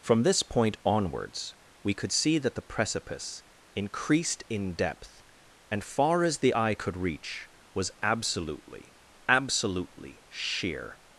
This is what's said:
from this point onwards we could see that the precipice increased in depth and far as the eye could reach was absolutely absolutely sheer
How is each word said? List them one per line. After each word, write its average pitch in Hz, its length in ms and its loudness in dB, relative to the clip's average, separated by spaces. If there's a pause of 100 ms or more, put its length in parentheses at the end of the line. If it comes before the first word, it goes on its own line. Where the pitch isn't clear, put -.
from 113 220 4
this 190 180 4
point 110 420 2
onwards 85 720 -2 (280)
we 101 100 2
could - 180 -4
see 156 280 2
that 131 160 -2
the - 60 -4
precipice - 840 -6 (320)
increased 151 760 0
in 101 240 -2
depth - 500 -4 (460)
and 104 140 -2
far 165 400 2
as 160 160 0
the 131 160 4
eye 110 200 2
could 92 220 -4
reach - 540 -4 (240)
was 95 180 -2 (100)
absolutely 90 920 -2 (340)
absolutely 101 1000 0
sheer - 720 -6 (180)